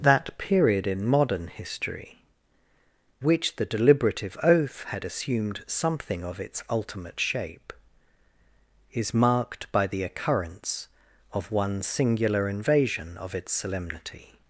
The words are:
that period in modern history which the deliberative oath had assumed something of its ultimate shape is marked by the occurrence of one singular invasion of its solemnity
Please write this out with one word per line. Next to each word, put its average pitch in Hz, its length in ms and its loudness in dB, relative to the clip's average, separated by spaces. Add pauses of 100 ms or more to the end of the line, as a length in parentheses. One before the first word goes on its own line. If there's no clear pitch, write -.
that 139 380 4
period 113 480 4
in 95 180 -2
modern 117 420 2
history - 760 -12 (1000)
which 160 360 0
the 107 80 0
deliberative 113 760 4
oath 170 460 4
had 101 160 -6
assumed 107 640 -2
something 139 560 -2
of 90 160 -6
its - 300 -10
ultimate 104 500 -4
shape - 540 -6 (1200)
is 113 200 -4
marked 120 600 2
by 98 120 4
the 95 160 -4
occurrence 90 840 -4 (460)
of 101 180 -4
one 98 300 0
singular 110 680 0
invasion 104 680 0
of 90 180 -8
its - 160 -6
solemnity 90 840 -8 (140)